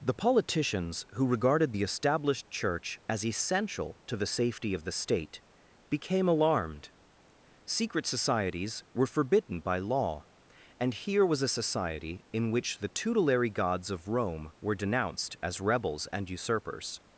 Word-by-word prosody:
The 130 Hz, -, 0 dB
politicians 150 Hz, -, +2 dB
who 135 Hz, 0 st, +1 dB
regarded 125 Hz, +2 st, +4 dB
the 100 Hz, 0 st, -1 dB
established 145 Hz, +4 st, +1 dB
Church -, -, -3 dB
as 110 Hz, 0 st, -1 dB
essential 185 Hz, -, -1 dB
to 120 Hz, -, -4 dB
the 105 Hz, 0 st, -1 dB
safety 115 Hz, -4 st, 0 dB
of 95 Hz, -, -4 dB
the -, -, -5 dB
state -, -, -1 dB, 0.5 s
became 185 Hz, +5 st, +1 dB
alarmed. 155 Hz, -, +2 dB, 0.8 s
Secret 220 Hz, -9 st, 0 dB
societies 105 Hz, -4 st, 0 dB
were 130 Hz, 0 st, +2 dB
forbidden 150 Hz, -, +2 dB
by 90 Hz, +2 st, -1 dB
law, 100 Hz, -, -1 dB, 0.5 s
and 125 Hz, -1 st, 0 dB
here 200 Hz, -, +3 dB
was 150 Hz, -5 st, +1 dB
a 135 Hz, -, +2 dB
society 85 Hz, -7 st, -2 dB
in 110 Hz, 0 st, 0 dB
which 120 Hz, -, 0 dB
the 100 Hz, -, -3 dB
tutelary 135 Hz, -, +2 dB
gods 90 Hz, -1 st, -1 dB
of 95 Hz, -1 st, -6 dB
Rome 85 Hz, -10 st, -2 dB
were 105 Hz, 0 st, -1 dB
denounced 100 Hz, +1 st, -1 dB
as -, -, -3 dB
rebels 75 Hz, -, 0 dB
and 100 Hz, -3 st, -4 dB
usurpers. 90 Hz, -2 st, -3 dB
115 Hz, 145 wpm, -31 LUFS, 95-150 Hz, 0.8 s, regarded